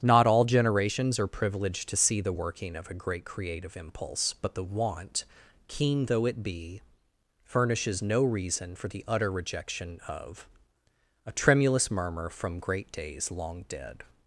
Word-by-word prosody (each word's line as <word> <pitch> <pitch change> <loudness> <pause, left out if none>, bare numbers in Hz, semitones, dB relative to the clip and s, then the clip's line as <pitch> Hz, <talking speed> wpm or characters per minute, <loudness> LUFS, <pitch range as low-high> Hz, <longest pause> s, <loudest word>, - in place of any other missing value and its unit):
Not 120 -1 +9
all 115 +2 +7
generations 120 +1 +3
are 100 - +1
privileged 100 -2 -3
to - - -5
see 105 +1 +6
the 95 -1 -2
working 90 0 -6
of 80 - -11
a - - -9
great 90 -1 -6
creative 90 -2 -8
impulse, 80 -3 -3
but - - -6
the 95 - -4
want, 105 +4 -3 0.4
keen 145 -2 +1
though 115 -1 +2
it 120 -1 -1
be, 90 -2 -8 0.6
furnishes 115 -5 +1
no 110 +5 +2
reason 90 -7 -1
for - - -8
the 100 - -10
utter 110 -3 +1
rejection 85 -1 -6
of - - -11 0.8
A - - -10
tremulous 135 -3 +5
murmur 90 -4 -4
from 90 0 -6
great 95 +2 -4
days - - -5
long 85 +1 -8
dead. - - -11
100 Hz, 155 wpm, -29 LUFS, 90-115 Hz, 0.8 s, Not